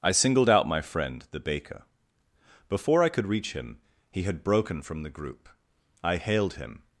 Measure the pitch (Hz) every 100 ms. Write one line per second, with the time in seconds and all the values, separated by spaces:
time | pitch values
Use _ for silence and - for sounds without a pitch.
0 | 90 92 135 131 117 104 - 78 - 85
1 | 69 64 - 76 78 73 - - _ _
2 | _ _ _ _ _ _ _ 98 - 165
3 | 170 143 98 107 - 73 60 55 _ _
4 | _ 92 92 82 95 107 107 80 - 80
5 | 76 78 71 - - _ _ _ _ _
6 | 85 87 - 107 98 - 60 - _ _